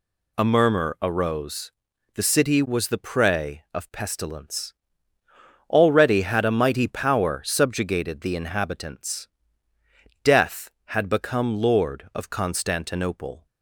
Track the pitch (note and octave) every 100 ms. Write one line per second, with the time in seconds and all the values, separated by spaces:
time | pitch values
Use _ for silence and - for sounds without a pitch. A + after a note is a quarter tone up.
0 | _ _ _ - A2 A#2 A#2 G2+ D#2+ -
1 | F#2 F2 E2+ D#2 D2 - - _ _ _
2 | _ - - D#3 C#3+ C#3+ C3+ A#2+ - A2+
3 | - B2+ G#2+ E2+ D2 D2 _ - - -
4 | G#2 - D#2+ D#2 C#2 - - _ _ _
5 | _ _ _ _ - _ _ D3 E3 D3
6 | D3+ G2 F#2 A2+ A2 A2+ B2+ B2+ A#2 -
7 | C3+ C3 F2 C2+ - - C#3 A#2+ F#2 F#2
8 | E2 D2 F#2 F2 E2 G2+ F2+ E2+ D#2+ C2+
9 | - - - _ _ _ _ _ _ _
10 | _ _ - C3+ E2+ - - _ - A2
11 | G2 G#2+ - B2 A#2+ G#2 A#2 A2+ D#2 C#2
12 | - - - - F#2 F2 - E2+ D#2+ F2+
13 | F2+ F2 C#2 C#2+ _ _